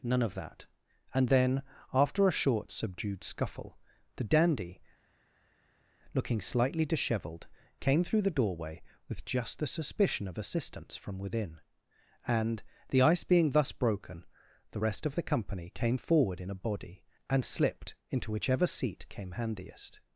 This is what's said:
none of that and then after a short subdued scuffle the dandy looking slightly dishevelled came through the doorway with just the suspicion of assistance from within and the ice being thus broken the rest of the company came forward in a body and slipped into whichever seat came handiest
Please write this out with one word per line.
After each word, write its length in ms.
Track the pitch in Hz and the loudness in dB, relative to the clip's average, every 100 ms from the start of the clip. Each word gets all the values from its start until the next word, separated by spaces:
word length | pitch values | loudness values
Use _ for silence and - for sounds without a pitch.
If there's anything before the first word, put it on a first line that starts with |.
none 180 | 120 123 | 0 0
of 120 | 113 | 0
that 300 | 95 80 - - _ _ _ _ | -2 -10 -12 -20 _ _ _ _
and 160 | 131 123 | 0 4
then 340 | 131 127 135 - - - | 4 4 0 -6 -20 -2
after 340 | 127 143 - 196 | 2 2 4 2
a 100 | - | 4
short 340 | 147 110 - | 2 0 -2
subdued 540 | - 104 90 104 95 | -4 -4 -4 -6 -4
scuffle 540 | - - 127 - - - - _ _ - | -6 -4 -4 -4 -12 -16 -20 _ _ -8
the 80 | |
dandy 580 | 113 156 170 135 87 - - _ _ _ _ _ _ _ _ _ _ _ - | 2 4 6 2 -4 -12 -20 _ _ _ _ _ _ _ _ _ _ _ -6
looking 260 | 135 - 113 | -4 -2 -2
slightly 440 | - 120 127 160 | 0 0 0 0
dishevelled 640 | 156 165 - 110 85 82 - - _ _ | 0 2 2 0 -2 -10 -14 -20 _ _
came 240 | - 147 | 2 2
through 180 | 180 220 | 2 2
the 80 | 190 | 2
doorway 520 | 151 107 85 80 80 - - _ | 2 0 -2 -8 -10 -16 -20 _
with 160 | - | -8
just 340 | - 123 120 - | -2 -2 -2 -4
the 80 | 139 | -4
suspicion 600 | - 156 - 202 - 98 | -2 -4 0 0 0 -4
of 120 | 90 | -4
assistance 580 | - 170 - - 78 - | -2 -2 -4 -6 -10 -10
from 220 | - 95 | -8 -6
within 420 | 98 113 95 80 _ _ _ _ _ _ - | -2 -2 -4 -8 _ _ _ _ _ _ 0
and 360 | 117 113 113 - _ - | 2 2 -2 -6 _ 0
the 140 | 127 | 4
ice 220 | 131 180 | 6 4
being 260 | - 175 156 | 4 4 6
thus 220 | 143 143 | 2 0
broken 520 | - 117 104 - 85 - _ _ _ _ | 0 0 0 -6 -14 -14 _ _ _ _
the 100 | 110 | -2
rest 280 | 110 101 147 | -2 0 -2
of 100 | 156 | -4
the 60 | |
company 480 | - 139 - 95 85 | 0 -2 0 -6 -6
came 280 | - 117 127 | -2 0 0
forward 420 | - 165 104 87 | 2 2 4 -2
in 100 | 92 | -6
a 60 | 95 | -4
body 480 | 117 104 85 92 _ _ - | -4 -4 -6 -16 _ _ -2
and 140 | 135 | 0
slipped 500 | - - 139 - - - _ | 2 2 0 0 -14 -14 _
into 220 | 131 - | -4 -2
whichever 340 | 107 - 131 175 | -2 0 2 2
seat 400 | - 117 - - | 2 -2 -4 -12
came 220 | - 92 | -10 -8
handiest 720 | 90 117 98 85 - - - _ | -4 -4 -4 -8 -12 -12 -12 _